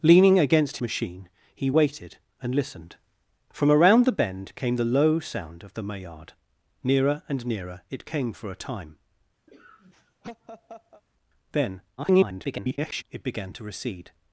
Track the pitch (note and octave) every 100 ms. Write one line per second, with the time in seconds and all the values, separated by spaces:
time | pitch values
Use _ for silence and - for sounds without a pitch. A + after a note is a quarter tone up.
0 | D#3 F3 F#3+ F#3+ C#3+ D#3+ C#3+ - A#2 -
1 | G2 F#2 G2 _ _ _ C3+ D3 D3+ -
2 | F2 - _ _ B2 C3 C3 E2+ E2 -
3 | _ _ _ _ _ - D3 D3 F3 A#3
4 | B3 F#3+ G#2 F#2 F#2+ - B2+ B2 A#2 C3
5 | D#3 D#3+ - G#2 D#2+ E2 G2+ - G#2 G2+
6 | F#2 D#2 D#2+ _ _ _ _ _ B2+ C3+
7 | C3+ D3 - C3+ A#2+ G#2+ F2+ F2+ _ B2+
8 | - D3+ B2 G#2 G#2 F#2 - A2+ E2 D#2
9 | _ _ _ _ _ - - _ F#3 _
10 | _ _ - A3+ - A3+ _ G#3+ _ -
11 | _ _ _ _ _ D3 A#2 F#2 _ -
12 | D3 F#3 G#2+ F#2 C3+ B2 G#2+ - - -
13 | - A2 C3 A2+ F#2+ - G#2+ - B2 F2+
14 | - _ _